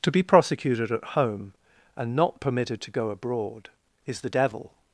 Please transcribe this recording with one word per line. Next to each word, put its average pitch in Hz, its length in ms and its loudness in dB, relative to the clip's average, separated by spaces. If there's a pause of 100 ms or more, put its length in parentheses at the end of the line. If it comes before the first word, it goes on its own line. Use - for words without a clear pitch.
To 160 80 2
be 185 120 2
prosecuted 131 680 4
at 113 120 -2
home, 104 500 -2 (420)
and 120 200 -4
not 165 240 0
permitted 123 420 -2
to - 100 -14
go 113 180 -2
abroad, 110 600 -6 (380)
is 127 140 -8
the 127 80 -6
devil. 127 440 -2 (220)